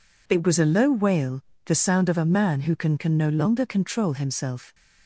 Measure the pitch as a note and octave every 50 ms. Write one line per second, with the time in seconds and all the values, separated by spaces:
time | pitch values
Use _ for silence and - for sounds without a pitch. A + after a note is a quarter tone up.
0 | _ _ _ _ _ _ F#3+ F3 E3 F#3 D#3+ E3+ D#3+ D3+ D#3+ G3+ B3+ D4 C#4 G#3+
1 | G3+ G3+ F#3+ D#3+ C3+ C3 B2+ C3+ - - - - _ - E3 - - - F#3 F#3
2 | F#3 F3 E3 F3 D#3+ D#3+ F3+ G3+ G#3+ F#3 D3+ C3+ C#3 D#3+ E3 - - D#3 D3+ C#3+
3 | - E3 D#3+ D#3 D#3 D3+ D3+ D#3 D#3 G3+ A#3 A#3+ C4 - - G3 F3+ - - A#3+
4 | A3 E3+ C#3 C3 C#3+ C3+ - - D3 C3 B2+ B2+ - - _ _ _ _ _ _
5 | _